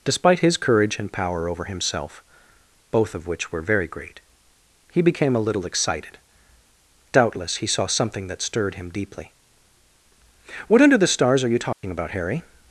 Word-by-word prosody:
"Despite 180 Hz, +7 st, +4 dB
his 170 Hz, 0 st, +4 dB
courage 105 Hz, -4 st, +2 dB
and 100 Hz, -4 st, -8 dB
power 90 Hz, -3 st, -4 dB
over 85 Hz, 0 st, -6 dB
himself, 95 Hz, -3 st, -5 dB, 0.7 s
both 110 Hz, -1 st, 0 dB
of 85 Hz, -1 st, -10 dB
which 85 Hz, -1 st, -6 dB
were 85 Hz, -, -6 dB
very 100 Hz, +1 st, 0 dB
great, -, -, -14 dB, 0.7 s
he 175 Hz, -, +2 dB
became 155 Hz, -7 st, +2 dB
a -, -, +2 dB
little 105 Hz, -4 st, -2 dB
excited. 90 Hz, -, -2 dB, 0.9 s
Doubtless -, -, +2 dB
he -, -, -6 dB
saw -, -, +1 dB
something 100 Hz, -1 st, -1 dB
that 95 Hz, -, -10 dB
stirred 100 Hz, -5 st, -2 dB
him 90 Hz, -2 st, -12 dB
deeply." 100 Hz, +3 st, -10 dB, 1.3 s
"What 230 Hz, +5 st, +7 dB
under 285 Hz, -3 st, +9 dB
the 175 Hz, -, +4 dB
stars 130 Hz, -3 st, +3 dB
are 125 Hz, -, 0 dB
you 120 Hz, +1 st, +2 dB
talking 110 Hz, -7 st, -7 dB
about, 85 Hz, -3 st, -7 dB
Harry?" -, -, -4 dB
105 Hz, 165 wpm, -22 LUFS, 90-130 Hz, 1.3 s, under